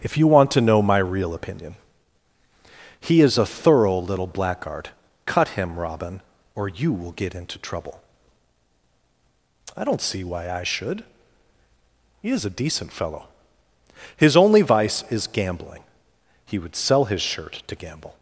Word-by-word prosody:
"If -, -, -7 dB
you 160 Hz, -, +5 dB
want 145 Hz, -3 st, +7 dB
to 135 Hz, -, +4 dB
know 110 Hz, -2 st, +5 dB
my 100 Hz, -1 st, +3 dB
real 95 Hz, -3 st, -2 dB
opinion, 80 Hz, -, -12 dB, 1.2 s
he 165 Hz, -1 st, +4 dB
is 130 Hz, -6 st, +5 dB
a 115 Hz, -, +3 dB
thorough 105 Hz, -, +3 dB
little 95 Hz, 0 st, -5 dB
blackguard. 90 Hz, -1 st, -6 dB, 0.4 s
Cut -, -, +2 dB
him 85 Hz, -3 st, -6 dB
Robin, 85 Hz, +2 st, -9 dB, 0.3 s
or 100 Hz, -1 st, -5 dB
you 155 Hz, -, -3 dB
will 85 Hz, -2 st, -9 dB
get 95 Hz, +1 st, -7 dB
into 90 Hz, -1 st, -12 dB
trouble." -, -, -11 dB, 1.7 s
"I -, -, -7 dB
don't -, -, -2 dB
see 95 Hz, -, -4 dB
why 90 Hz, 0 st, -8 dB
I 90 Hz, 0 st, -6 dB
should. 185 Hz, -, -4 dB, 1.2 s
He 220 Hz, -, -6 dB
is 260 Hz, -5 st, -2 dB
a 95 Hz, 0 st, -8 dB
decent 155 Hz, +5 st, -3 dB
fellow. -, -, -8 dB, 0.9 s
His 155 Hz, 0 st, +5 dB
only 210 Hz, +4 st, +8 dB
vice 105 Hz, -, +2 dB
is 110 Hz, -3 st, -3 dB
gambling. 95 Hz, -6 st, -7 dB, 0.6 s
He 105 Hz, -, -6 dB
would 85 Hz, -, -15 dB
sell 135 Hz, +1 st, +3 dB
his 100 Hz, -5 st, -3 dB
shirt -, -, -5 dB
to -, -, -11 dB
gamble." -, -, -17 dB
100 Hz, 150 wpm, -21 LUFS, 90-140 Hz, 1.7 s, only